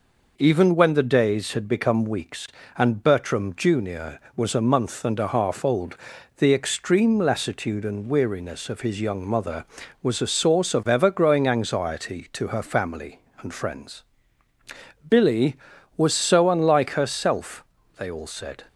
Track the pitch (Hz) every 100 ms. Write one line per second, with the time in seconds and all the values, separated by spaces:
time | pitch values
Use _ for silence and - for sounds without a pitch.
0 | _ _ _ _ 143 156 185 165 170 147
1 | 127 127 110 107 - 117 104 117 127 113
2 | 110 104 - - - - - - 123 107
3 | 151 135 - 113 98 90 180 156 95 85
4 | 80 71 - - 113 120 117 135 104 -
5 | 120 107 101 120 98 - 143 110 87 -
6 | - - - _ 143 135 - - - 180
7 | 226 214 165 113 - - 113 104 104 101
8 | 107 147 120 95 87 80 - 110 120 101
9 | 107 98 92 113 87 80 - - - _
10 | 131 - 120 - 160 165 180 120 117 123
11 | 190 185 156 147 135 120 104 98 85 80
12 | - 90 - - 101 113 - 120 90 82
13 | 73 - _ - 92 - 92 67 - -
14 | _ _ _ _ _ _ - - - _
15 | 151 233 185 113 139 - - - _ -
16 | 156 - - 175 175 175 160 147 131 -
17 | 135 - 180 104 - - _ _ _ -
18 | 92 80 80 - 73 - -